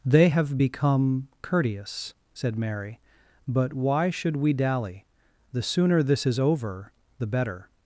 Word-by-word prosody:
"They 155 Hz, +7 st, +8 dB
have 150 Hz, -4 st, +1 dB
become 135 Hz, 0 st, +2 dB
courteous," 110 Hz, -, -2 dB, 0.2 s
said 120 Hz, -4 st, -4 dB
Mary. 110 Hz, 0 st, -5 dB, 0.5 s
"But 130 Hz, +2 st, 0 dB
why 140 Hz, +6 st, +1 dB
should 165 Hz, -3 st, -2 dB
we 150 Hz, +1 st, +2 dB
dally? 125 Hz, -8 st, -2 dB, 0.5 s
The 125 Hz, -2 st, -2 dB
sooner 175 Hz, +1 st, +3 dB
this 140 Hz, -2 st, +1 dB
is 130 Hz, -1 st, +1 dB
over, 115 Hz, -, -1 dB, 0.3 s
the 120 Hz, -, -3 dB
better." 105 Hz, -5 st, -3 dB
130 Hz, 135 wpm, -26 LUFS, 115-145 Hz, 0.5 s, They